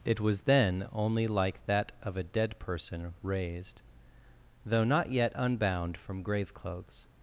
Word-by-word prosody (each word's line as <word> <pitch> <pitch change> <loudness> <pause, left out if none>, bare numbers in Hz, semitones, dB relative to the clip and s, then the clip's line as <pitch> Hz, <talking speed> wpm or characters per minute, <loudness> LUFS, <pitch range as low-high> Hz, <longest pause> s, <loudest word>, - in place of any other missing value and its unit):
It 115 -1 +1
was 105 -2 +2
then 100 -9 +5
only 110 +1 +1
like 95 -3 0
that 100 0 +2
of 95 -2 -6
a 95 - -1
dead 110 +5 -1
person 85 0 -5
raised, 95 -2 -4 0.8
though 115 0 +3
not 145 +3 +3
yet 120 -2 +3
unbound 95 -9 0
from 95 0 -9
grave 100 -2 -2
clothes. - - -9
100 Hz, 150 wpm, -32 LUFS, 95-115 Hz, 0.8 s, then